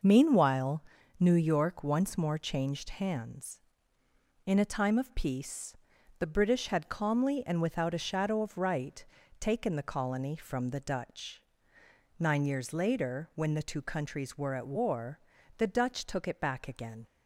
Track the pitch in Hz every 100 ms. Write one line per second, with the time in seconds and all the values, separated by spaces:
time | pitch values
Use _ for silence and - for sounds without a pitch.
0 | 196 214 320 226 143 131 131 156 - -
1 | _ - 180 170 160 151 151 - 143 147
2 | 196 - 156 151 - 143 135 139 - -
3 | 190 151 117 131 - - _ _ _ _
4 | _ _ _ _ - 196 208 - 202 220
5 | 262 - 151 131 - - - - _ _
6 | - - 160 156 208 247 - 180 - -
7 | 208 233 269 285 - 170 165 170 170 170
8 | - 190 208 220 214 - 185 160 135 -
9 | - - - - 214 233 220 151 - 143
10 | 127 131 135 156 - 131 123 139 - 131
11 | 117 - - - _ _ _ - - _
12 | _ - 165 147 143 135 127 156 196 254
13 | 131 131 160 - 156 151 - 151 - 156
14 | 147 147 135 - 139 131 120 160 233 123
15 | 117 151 _ _ - - 220 240 247 -
16 | - 185 - - 147 131 - 123 113 113
17 | 113 _